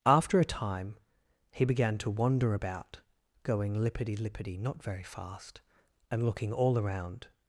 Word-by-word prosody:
After 155 +8 +8
a 170 - +6
time 100 -4 -5 0.5
he - - +1
began 125 -5 +2
to 100 - -3
wander 120 +1 +3
about, 95 -3 -6 0.4
going 105 -1 0
lippity 115 -1 -1
lippity 105 -4 -6
not 135 +9 -5
very 95 -5 -7
fast, - - -12 0.5
and 115 0 0
looking 115 -1 -1
all 125 0 +4
around. 95 -4 -4
110 Hz, 145 wpm, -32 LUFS, 100-125 Hz, 0.5 s, After